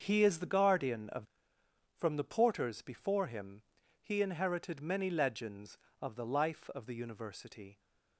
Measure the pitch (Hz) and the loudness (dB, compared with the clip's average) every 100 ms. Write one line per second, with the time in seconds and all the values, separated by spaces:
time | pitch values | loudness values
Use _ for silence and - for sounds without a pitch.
0 | - 208 208 165 156 190 196 185 135 113 | 2 6 6 4 0 6 6 6 2 -2
1 | 107 - 104 _ _ _ _ _ _ _ | -4 -8 -10 _ _ _ _ _ _ _
2 | 165 151 139 - 233 - 123 107 - 120 | 0 0 -2 4 4 4 -2 -2 -10 -6
3 | - 202 160 113 98 101 _ _ _ _ | -2 0 0 -6 -8 -14 _ _ _ _
4 | - 208 196 160 185 175 - 147 151 196 | -4 -2 0 0 -2 -2 -4 -6 -2 -2
5 | 190 170 139 113 110 101 104 - _ _ | 0 2 0 0 -8 -8 -14 -18 _ _
6 | 135 110 117 139 160 156 - 135 113 117 | -8 -6 -2 0 0 -2 -10 -10 -8 -8
7 | 120 107 110 - 113 - 98 104 _ _ | -8 -8 -10 -10 -16 -14 -16 -18 _ _
8 | _ | _